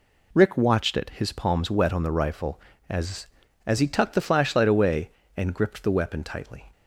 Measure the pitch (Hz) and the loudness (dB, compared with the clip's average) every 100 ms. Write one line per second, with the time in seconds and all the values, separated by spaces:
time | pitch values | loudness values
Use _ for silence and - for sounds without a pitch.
0 | _ _ _ 160 190 - 120 113 - - | _ _ _ 4 4 6 4 4 0 -4
1 | - - - - 95 85 85 104 - 90 | -6 -6 -6 -2 -2 0 0 0 2 0
2 | 80 80 76 - 78 - - _ _ 90 | 0 0 -2 -2 -8 -8 -20 _ _ -6
3 | 82 98 - _ _ _ - 113 143 - | -6 -10 -16 _ _ _ -4 0 0 0
4 | 214 - - 156 143 123 110 107 98 78 | 0 -2 0 0 2 2 4 4 2 0
5 | - _ _ - 92 90 - - 107 95 | -6 _ _ -4 -4 -2 -4 -2 -2 0
6 | 82 78 76 - - - - _ | -2 -6 -8 -10 -12 -18 -20 _